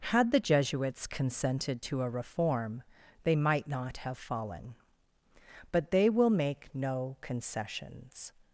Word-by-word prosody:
Had 235 +1 +4
the 280 - +7
Jesuits 140 - +2
consented 130 -1 -2
to 140 -4 -2
a 125 - -1
reform, 125 -2 -2 0.4
they 165 -1 +4
might 150 -1 +3
not 130 -3 -5
have 130 0 -7
fallen. 115 0 -7 1.0
But 170 -4 +1
they 195 +4 +7
will 235 +1 +5
make 145 -9 0
no 130 -1 -3
concessions. 125 -4 -7
135 Hz, 125 wpm, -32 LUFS, 125-160 Hz, 1.0 s, the